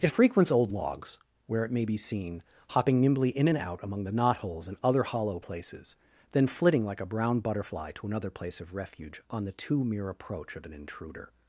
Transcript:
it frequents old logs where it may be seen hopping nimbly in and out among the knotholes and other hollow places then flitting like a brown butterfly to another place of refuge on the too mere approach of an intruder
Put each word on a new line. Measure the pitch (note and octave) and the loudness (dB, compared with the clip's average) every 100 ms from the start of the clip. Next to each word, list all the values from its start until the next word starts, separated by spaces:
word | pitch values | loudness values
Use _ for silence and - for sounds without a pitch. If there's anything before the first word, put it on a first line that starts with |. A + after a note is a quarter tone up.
it | D#3+ | 2
frequents | - B3 G#3+ F3 | 6 6 6 6
old | B2 A2+ | 6 4
logs | G2+ C#2+ C#2 - - _ _ - | 0 -2 -4 -12 -20 _ _ -4
where | A2+ A2+ | -2 0
it | |
may | B2 | 0
be | A2+ G#2+ | 0 -2
seen | - G#2 F2 E2+ - _ - | -2 -4 -6 -10 -14 _ 0
hopping | C3 C#3 B2+ | 2 4 6
nimbly | C3+ C3+ B2+ | 6 4 2
in | C#3 D3+ | 4 2
and | D3+ | 2
out | F2+ F2+ | -2 -6
among | G2+ G2+ | -6 -4
the | G2 | -2
knotholes | A2+ B2 A#2 G2+ E2 E2+ | 2 4 2 -4 -8 -10
and | G2 | 0
other | B2+ C3 | 2 2
hollow | - A#2 G#2+ F2 | 0 -2 -2 -4
places | - F2 - - - - _ _ _ | -8 -10 -8 -12 -16 -20 _ _ _
then | C3+ C3 | 2 2
flitting | - F3 D3+ | 4 4 4
like | G#2 G2 | 0 -6
a | |
brown | F#2 A2 A#2 A#2+ | -6 -2 2 2
butterfly | A2 G#2 - E2+ D#2 | 0 -2 -4 -8 -8
to | - G2+ | -10 -6
another | G#2+ G#2+ | -4 -6
place | - F2 - | -8 -8 -8
of | E2+ | -8
refuge | F#2+ F#2 - D#2 - _ | -8 -10 -12 -16 -16 _
on | A2+ | -8
the | G2 | -6
too | - - D3 | -8 -2 0
mere | B2 G#2 G2 | 0 -2 -4
approach | F#2 - F2+ D2+ - | -8 -10 -10 -10 -12
of | |
an | D2+ | -14
intruder | D2 D2 - D#2+ - - _ | -14 -14 -14 -14 -14 -18 _